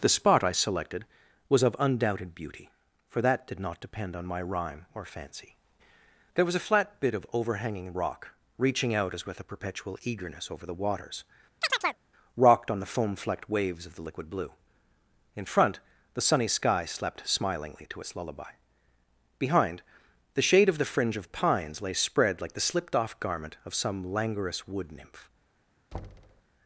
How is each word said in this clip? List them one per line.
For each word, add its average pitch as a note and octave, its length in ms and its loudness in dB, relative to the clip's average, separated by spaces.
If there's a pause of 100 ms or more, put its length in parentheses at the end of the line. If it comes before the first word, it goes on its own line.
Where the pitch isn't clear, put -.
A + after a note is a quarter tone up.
The - 80 4
spot - 340 6
I F#2 80 2
selected F2+ 540 -2 (420)
was C3 140 6
of B2 160 4
undoubted G#2+ 560 0
beauty, E2 380 -14 (360)
for - 140 -4
that B2 240 2
did F2+ 140 -10
not F2+ 200 -6
depend F#2 360 -8
on F2 100 -8
my F2+ 160 -4
rhyme F2 540 -6
or G2 100 -8
fancy. - 520 -16 (760)
There F3+ 120 4
was E3+ 100 -2
a F3+ 100 -2
flat - 340 2
bit A#2+ 140 2
of G2+ 200 -6
overhanging G#2 600 -2
rock E2+ 380 -4 (280)
reaching B2 380 2
out F#2+ 180 0
as F2 120 -10
with F#2+ 160 -8
a - 80 -12
perpetual G2 540 -8
eagerness F2+ 500 -8
over E2 120 -10
the F2 140 0
waters; - 460 -4 (1120)
rocked A#2+ 340 8
on G2+ 80 0
the F#2+ 60 -6
foam G#2 320 0
flecked - 320 -6
waves F#2 360 0
of E2 100 -16
the F2 60 -12
liquid D#2+ 280 -10
blue F2+ 240 -6 (840)
in G2+ 80 -8
front, A#2+ 380 2 (320)
the - 100 -2
sunny B2 240 4
sky F#2 380 2
slept - 420 -8
smilingly D2+ 600 -4
to - 120 -12
its - 160 -12
lullaby; D2 360 -10 (880)
behind, C3 420 2 (520)
the C3+ 80 2
shade F#3+ 280 8
of D#3+ 80 -2
the D3 100 0
fringe A2+ 300 0
of - 160 -10
pines F#2+ 480 0
lay F#2+ 100 -4
spread G2 480 2
like E2+ 140 -6
the - 100 -4
slipped F3 320 -2
off A2+ 240 -2
garment D#2+ 460 -6
of G2+ 100 -8
some G2 260 -2
languorous G2+ 640 -2
wood F#2 280 -6
nymph. - 360 -20 (1400)